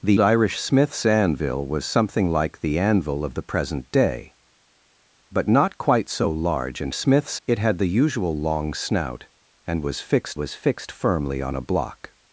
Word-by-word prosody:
The 105 +1 +4
Irish 110 0 +4
smith's 140 -1 +2
anvil 80 - +2
was 75 0 -3
something 105 -5 +1
like 80 -2 -1
the 80 0 -1
anvil 85 -8 +1
of 70 -4 -5
the - - -5
present 65 -2 -4
day, - - +1 1.0
but - - -1
not - - +4
quite - - +2
so - - -1
large 80 -6 -2
and 70 - -5
smith's: 145 +2 +2
it 120 -2 +1
had 110 0 +1
the 95 - +1
usual 110 - +1
long 75 0 -2
snout, 60 -4 -3 0.4
and 85 -1 -3
was 70 -2 -4
fixed 75 - -1
was 75 -2 -5
fixed - - -3
firmly 70 -2 -1
on 70 0 -4
a 65 - -4
block. 65 - -4
80 Hz, 170 wpm, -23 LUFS, 70-105 Hz, 1.0 s, The